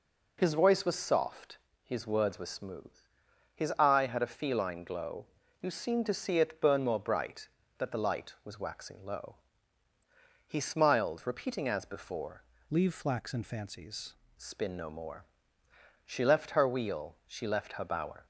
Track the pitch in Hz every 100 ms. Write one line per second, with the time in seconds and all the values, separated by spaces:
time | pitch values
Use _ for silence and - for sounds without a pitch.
0 | _ _ _ - 175 156 190 190 175 -
1 | - 113 62 - - - _ _ _ 120
2 | 110 107 104 92 90 - 98 82 - _
3 | _ _ _ _ _ _ 156 - 147 139
4 | 131 120 120 - 147 120 92 87 85 87
5 | 82 85 - _ _ _ 185 - - 233
6 | 214 190 - 170 160 - 151 139 127 107
7 | 104 95 60 - - _ _ _ 127 113
8 | 104 85 - - - 101 90 - - 98
9 | 98 101 - - _ _ _ _ _ _
10 | _ _ _ _ _ 151 - 160 151 127
11 | 92 80 - - - - 135 101 - 101
12 | - 87 76 90 _ _ _ 156 185 -
13 | 151 123 - 123 107 113 101 - 92 -
14 | - - _ _ - - 101 90 80 78
15 | 80 73 - _ _ _ _ - - _
16 | - - 123 151 - 156 135 127 110 80
17 | 76 - _ - 110 104 - - 92 85
18 | 76 50